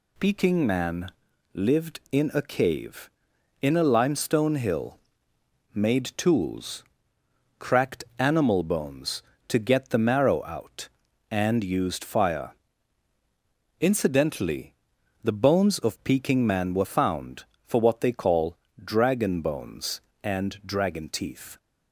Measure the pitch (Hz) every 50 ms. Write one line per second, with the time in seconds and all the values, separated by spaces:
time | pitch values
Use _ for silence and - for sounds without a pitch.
0 | _ _ _ - - 196 202 - - 180 180 175 151 110 92 90 85 85 85 87
1 | 92 92 _ _ _ _ _ _ _ _ _ - 98 113 143 160 165 165 - -
2 | _ _ - 139 151 139 - 143 - - - - 120 87 80 65 57 58 - -
3 | - - _ _ _ _ _ _ _ _ _ _ - 139 160 170 165 147 120 113
4 | 123 139 151 139 - - - 151 151 156 151 139 120 101 85 73 62 58 - _
5 | _ _ _ _ _ _ _ _ _ _ _ _ _ _ _ 104 101 110 123 135
6 | 127 - _ - - 180 165 113 80 64 53 57 - - - - _ _ _ _
7 | _ _ _ _ _ _ _ _ _ _ _ _ - - 131 127 131 135 - _
8 | - - _ - 127 139 156 165 147 120 101 90 85 80 85 80 73 71 69 65
9 | - - - - _ _ _ _ _ - - 123 104 117 127 135 - _ - 113
10 | 110 117 127 143 139 120 90 73 - - 82 73 - - _ - - - _ _
11 | _ _ _ _ _ _ 110 104 104 107 117 120 101 90 92 92 92 90 90 -
12 | - - - 117 101 90 80 73 65 - - _ _ _ _ _ _ _ _ _
13 | _ _ _ _ _ _ _ _ _ _ _ _ _ _ _ _ 156 185 208 -
14 | - 170 131 135 147 160 - - 101 82 76 65 - - _ _ _ _ _ _
15 | _ _ _ _ - 117 107 104 104 135 165 185 196 208 185 - - 113 - _
16 | _ - 135 135 131 - 135 127 123 110 95 92 90 92 90 95 98 - - 151
17 | 139 107 85 71 64 64 64 - - _ _ _ _ - - 123 110 117 110 _
18 | - 127 117 - - 95 87 82 80 82 - _ _ _ _ - 101 90 107 110
19 | 117 131 135 120 110 95 90 85 76 78 73 67 60 57 55 - - - - -
20 | _ _ _ _ - 107 98 95 98 98 - - - 92 104 98 98 92 78 82
21 | 78 73 - - 104 73 - - - - - _ _ _ _ _ _ _